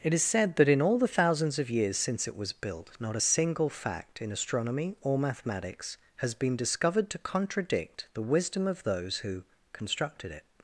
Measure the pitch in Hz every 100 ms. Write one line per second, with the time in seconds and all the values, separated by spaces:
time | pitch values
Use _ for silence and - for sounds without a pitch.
0 | 160 165 - 226 214 156 143 139 165 240
1 | 247 - 170 151 156 139 123 117 101 95
2 | - 113 - 101 101 - 107 82 - -
3 | 113 110 - - 165 160 151 - - 85
4 | - - 110 101 - 127 117 135 175 208
5 | 139 135 139 120 117 98 92 - - -
6 | _ - 127 113 131 123 117 - 170 202
7 | 208 - - 185 196 - 180 98 80 -
8 | - - 110 156 180 196 190 180 - 92
9 | 90 - 107 92 - _ _ - 104 -
10 | 147 - 92 78 _ _